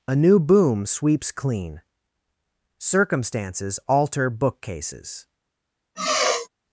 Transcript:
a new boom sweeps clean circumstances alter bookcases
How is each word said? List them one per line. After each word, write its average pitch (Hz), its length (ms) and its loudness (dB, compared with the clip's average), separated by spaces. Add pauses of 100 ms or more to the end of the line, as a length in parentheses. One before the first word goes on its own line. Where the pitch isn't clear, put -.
a 135 80 0
new 175 240 8
boom 143 480 4
sweeps - 440 -2
clean 90 520 -6 (960)
circumstances 110 1080 -4
alter 139 440 0
bookcases 110 1000 -6 (1500)